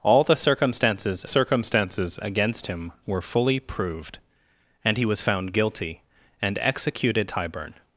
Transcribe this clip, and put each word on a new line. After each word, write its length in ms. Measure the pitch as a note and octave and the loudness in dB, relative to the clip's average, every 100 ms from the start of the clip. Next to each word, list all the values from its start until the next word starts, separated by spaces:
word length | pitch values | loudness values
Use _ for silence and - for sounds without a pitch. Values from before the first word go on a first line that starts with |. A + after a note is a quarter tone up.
All 200 | G#2 B2 | 8 6
the 120 | D#3 | 6
circumstances 880 | D#3+ - C3+ C3+ A#2+ A#2 G2+ G#2+ F#2+ | 2 4 2 0 2 2 2 -2 -4
circumstances 960 | - C#3 B2+ B2 A2 A2+ F#2+ - F2 - | 0 0 2 0 2 0 0 -2 -4 -4
against 460 | G2+ G2 G#2+ A2+ - | -4 0 0 -2 -6
him 260 | F2 E2+ - - | -8 -8 -10 -4
were 160 | F#2+ | -4
fully 380 | - A#2+ B2 C3 | -2 0 0 -2
proved, 580 | - - F#2 D#2+ D#2+ - _ _ _ _ _ _ | -6 -6 -4 -6 -12 -18 _ _ _ _ _ _
and 140 | A2 A2 | -2 0
he 80 | A2+ | 0
was 160 | G#2 | 0
found 320 | - G2 F#2 | 0 0 0
guilty 480 | G2 G#2+ - E2+ D#2+ _ _ _ _ | 0 0 -2 -8 -10 _ _ _ _
and 160 | G2 G2+ | -4 0
executed 720 | B2+ C3+ - - B2 A2 G2+ | -2 -2 -4 0 0 0 -2
Tyburn. 460 | - E2+ D#2+ D2+ - _ | -4 -6 -8 -12 -16 _